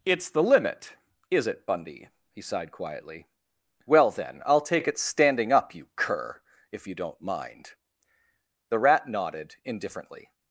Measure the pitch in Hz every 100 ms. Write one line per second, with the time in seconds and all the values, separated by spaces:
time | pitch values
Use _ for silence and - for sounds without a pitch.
0 | - 180 - 156 190 262 - - - -
1 | _ _ _ 170 113 - - 90 82 69
2 | - _ _ - - 95 82 - 82 73
3 | 78 82 - _ _ _ _ _ - 156
4 | 120 95 80 67 - 147 147 165 - -
5 | - - 147 127 110 131 - 82 69 -
6 | - 85 58 - _ _ _ 104 98 90
7 | 85 - 92 85 64 57 - - _ _
8 | _ _ _ _ _ _ _ 113 131 151
9 | 139 104 85 80 78 - 131 107 98 -
10 | - 71 - _ _